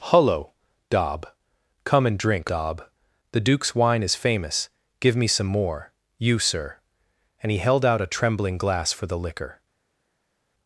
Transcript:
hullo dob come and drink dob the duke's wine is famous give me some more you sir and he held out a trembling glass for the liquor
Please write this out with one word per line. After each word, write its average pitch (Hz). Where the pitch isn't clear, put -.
hullo 110
dob 80
come 139
and 107
drink 101
dob 82
the 117
duke's 135
wine 117
is 95
famous 98
give 123
me 120
some 104
more 95
you 117
sir 76
and 107
he 107
held 127
out 117
a 95
trembling 101
glass 90
for -
the 87
liquor 82